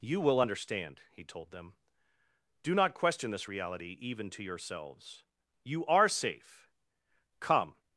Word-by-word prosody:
"You 155 - -2
will 140 -5 +5
understand," 100 - -2
he - - -18
told - - -14
them. 85 0 -16 0.9
"Do 165 - 0
not 190 -1 +5
question 165 -9 0
this 100 0 -6
reality 90 -2 -7
even 115 -5 -7
to 105 - -11
yourselves. 75 -6 -10 0.4
You 155 +6 -4
are 200 +7 +8
safe!... - - -4 0.7
Come." - - +2
110 Hz, 135 wpm, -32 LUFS, -, 0.9 s, are